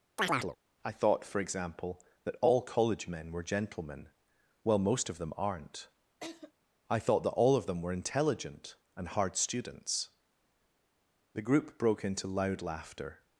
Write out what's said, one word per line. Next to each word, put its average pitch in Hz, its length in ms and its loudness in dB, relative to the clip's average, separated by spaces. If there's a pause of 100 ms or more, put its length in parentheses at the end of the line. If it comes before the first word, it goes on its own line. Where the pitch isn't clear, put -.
(840)
I 113 80 -2
thought, - 340 4
for - 140 -2
example, 90 640 -4 (200)
that - 180 -2
all 123 200 6
college 113 460 0
men 80 240 -8
were 87 120 -4
gentlemen; 82 680 -4 (540)
well, 107 140 6
most 101 320 2
of 82 80 -8
them 82 180 -6
aren't. 90 520 -6 (1000)
I 117 120 0
thought 107 240 4
that 95 60 2
all 131 260 4
of 113 100 -2
them 87 160 -4
were 87 100 -4
intelligent 92 840 -2 (200)
and 87 120 -8
hard 95 280 -2
students." - 760 -4 (1200)
The 110 80 -2
group 147 360 2
broke 110 260 2
into 98 240 -2
loud 95 340 0
laughter. 80 640 -8 (140)